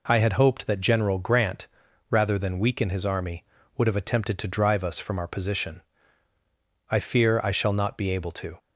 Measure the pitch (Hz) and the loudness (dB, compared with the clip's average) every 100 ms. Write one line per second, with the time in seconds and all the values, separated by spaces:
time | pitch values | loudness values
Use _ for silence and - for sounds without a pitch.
0 | - 117 110 101 135 127 - 98 95 113 | 4 4 4 6 4 4 -4 -2 2 2
1 | 104 95 92 123 98 - - _ _ _ | 2 -2 2 2 2 -4 -16 _ _ _
2 | _ 110 107 101 95 92 117 123 101 95 | _ 2 2 0 -2 0 -2 0 -2 0
3 | 98 95 90 85 _ _ _ - 113 101 | -2 -2 -4 -8 _ _ _ -2 0 0
4 | - 117 107 95 95 - 104 104 90 - | -2 -2 -2 -4 -4 0 2 2 -2 -6
5 | - 95 85 - 92 101 95 85 _ _ | -6 -6 -6 -6 -4 -4 -6 -10 _ _
6 | _ _ _ _ _ _ _ _ _ 110 | _ _ _ _ _ _ _ _ _ -2
7 | - 123 113 113 104 98 107 101 101 - | 2 2 4 2 0 0 0 0 -2 -2
8 | 98 95 87 - 82 80 _ | -2 -2 -4 -8 -10 -12 _